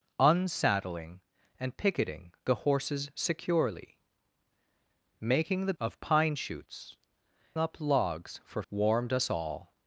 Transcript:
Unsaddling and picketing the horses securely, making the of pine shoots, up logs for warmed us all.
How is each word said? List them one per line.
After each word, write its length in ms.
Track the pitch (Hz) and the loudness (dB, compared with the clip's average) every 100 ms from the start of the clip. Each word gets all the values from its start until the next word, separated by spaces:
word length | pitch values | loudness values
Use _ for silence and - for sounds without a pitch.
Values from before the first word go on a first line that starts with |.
| _ - | _ 4
Unsaddling 1000 | 139 175 185 - 131 101 95 85 82 95 _ _ _ _ | 6 6 0 0 2 2 -2 -6 -8 -14 _ _ _ _
and 180 | 127 - | -8 -2
picketing 540 | 202 185 107 78 85 _ | -2 0 -4 -6 -14 _
the 100 | - | -2
horses 540 | 120 147 139 - 143 143 | 0 2 0 -2 -6 -6
securely, 840 | - - 165 - 170 127 85 - _ _ _ _ _ _ _ _ _ _ _ _ _ | -6 -4 -4 0 2 0 -4 -14 _ _ _ _ _ _ _ _ _ _ _ _ _
making 460 | 113 139 160 190 | 0 0 2 -2
the 80 | 190 175 | -2 -2
of 200 | 117 - | -4 -6
pine 360 | - 156 160 147 | 0 2 2 -2
shoots, 600 | - 76 - - - - _ _ _ _ _ 160 | -6 -8 -10 -16 -16 -20 _ _ _ _ _ -4
up 200 | 160 - | -4 -2
logs 600 | 147 139 92 80 - - _ | 2 4 4 -2 -8 -16 _
for 160 | - 98 | -6 -4
warmed 440 | 101 104 117 120 | 2 4 4 2
us 160 | 127 - | -2 0
all. 440 | 87 80 76 87 _ | -2 -2 -6 -10 _